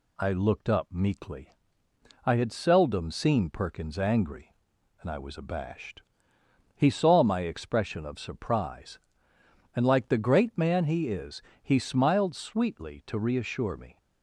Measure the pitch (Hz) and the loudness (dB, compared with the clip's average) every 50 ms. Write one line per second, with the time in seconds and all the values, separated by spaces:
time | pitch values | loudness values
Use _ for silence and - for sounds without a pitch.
0 | _ _ _ - 98 98 95 92 98 107 101 - _ - 110 90 78 _ 90 90 | _ _ _ -4 -2 -2 0 2 2 2 0 0 _ 0 0 0 0 _ -4 0
1 | 98 101 95 _ - - 78 65 - _ _ _ _ _ _ _ _ _ _ _ | 0 0 0 _ -8 -12 -12 -12 -12 _ _ _ _ _ _ _ _ _ _ _
2 | _ - - _ _ 127 120 120 120 113 - - - 170 170 190 180 131 98 92 | _ -20 -20 _ _ 0 2 2 0 -2 -4 -4 2 4 4 6 4 4 0 -2
3 | 85 80 - - - 156 151 123 92 78 - - 98 85 - - 80 78 76 98 | -4 -4 -8 -2 0 2 2 4 2 0 -2 -4 -6 -6 -4 -8 -10 -8 -4 -2
4 | 95 101 117 117 92 73 65 - - _ _ _ _ _ _ _ _ _ _ _ | 0 2 2 2 2 0 -4 -14 -16 _ _ _ _ _ _ _ _ _ _ _
5 | - 87 76 71 67 69 67 - 71 67 87 78 67 62 - - - - - - | -8 -8 -8 -8 -8 -10 -12 -12 -10 -8 -6 -6 -6 -8 -14 -14 -16 -18 -18 -20
6 | _ _ _ _ _ _ _ _ _ _ _ _ _ _ _ _ 151 143 - - | _ _ _ _ _ _ _ _ _ _ _ _ _ _ _ _ 2 2 2 4
7 | - 160 180 175 139 107 95 90 90 85 78 - - _ - 113 101 - - 87 | 4 6 6 6 6 4 2 0 -2 -4 -6 -8 -8 _ -2 -2 -2 -2 -8 -10
8 | 78 73 73 - - - 90 - - - 117 110 87 67 62 64 - - - - | -10 -10 -10 -10 -12 -12 -12 -12 -4 -2 0 0 0 -4 -8 -12 -18 -20 -20 -20
9 | _ _ _ _ _ _ _ _ _ _ _ _ _ _ _ 120 120 127 131 131 | _ _ _ _ _ _ _ _ _ _ _ _ _ _ _ 0 4 4 4 4
10 | 120 _ 135 117 107 120 131 180 240 233 _ - 160 165 175 185 170 147 160 170 | 4 _ 0 0 2 4 4 4 4 2 _ -2 0 2 2 0 0 0 0 -2
11 | 160 120 101 82 69 73 - - _ - - _ _ - 139 127 - - - 127 | -2 -2 -4 -6 -6 -10 -14 -16 _ -20 -20 _ _ 2 2 2 2 0 0 2
12 | 131 151 180 208 202 180 143 - - - - 220 240 220 - - 82 78 73 71 | 4 4 4 4 2 0 -2 -8 -14 -6 -2 -2 -2 -2 -2 -6 -12 -12 -12 -14
13 | _ - - 107 104 117 127 127 110 - - - 123 98 78 64 64 64 - _ | _ -6 -4 -2 0 0 0 -2 -2 -4 -4 -4 -4 -4 -4 -6 -12 -18 -20 _
14 | _ _ _ _ | _ _ _ _